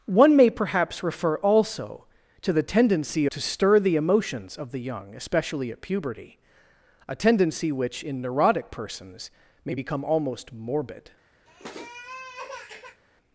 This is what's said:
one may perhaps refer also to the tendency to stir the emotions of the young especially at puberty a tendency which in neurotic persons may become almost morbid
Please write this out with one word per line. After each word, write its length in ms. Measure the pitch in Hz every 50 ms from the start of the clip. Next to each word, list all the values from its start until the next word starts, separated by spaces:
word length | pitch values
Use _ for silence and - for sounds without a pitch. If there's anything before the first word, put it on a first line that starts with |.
| _
one 300 | - 185 196 269 311 302
may 140 | 277 254 226
perhaps 540 | - - 214 151 - 185 170 - - - -
refer 320 | 170 156 - - 160 156
also 680 | - - 202 214 220 214 - - - 117 104 110 - - _ _ _ _ _ _ _
to 120 | - - 165
the 100 | 156 147
tendency 640 | - - 214 247 233 196 160 143 - - 165 147 139
to 100 | - 139
stir 400 | - - - - 190 196 208 208
the 160 | 190 190 165
emotions 640 | 151 151 170 190 226 - - - 117 95 95 -
of 140 | - 147 120
the 100 | 120 131
young 340 | 120 131 120 101 98 98 107
especially 560 | 120 - - - 165 147 - 165 143 131 117
at 100 | 110 _
puberty 560 | - - 185 202 151 135 110 - 92 - _ _ _ _ _ _ _ _ _ _ _ _ _ _ _
a 80 | - 139
tendency 560 | - - 220 233 196 185 160 156 - - 160
which 320 | 143 131 127 123 - - -
in 180 | 151 135 127
neurotic 500 | 127 123 127 139 160 208 220 165 - -
persons 580 | - - 110 98 - - 90 92 92 95 - - _ _ _ _ _ _ _
may 100 | -
become 320 | 147 135 131 - 156 139 139
almost 480 | - 160 160 151 135 120 - - -
morbid 580 | 117 113 113 117 135 151 139 110 - - _ - _ _ _ _ _ _ _ _ _ _ - - - - 466 480 480 480 494 508 508 523 523 508 508 508 508 - 539 466 427 - 427 440 494 494 - _ _ _ _ _ _ _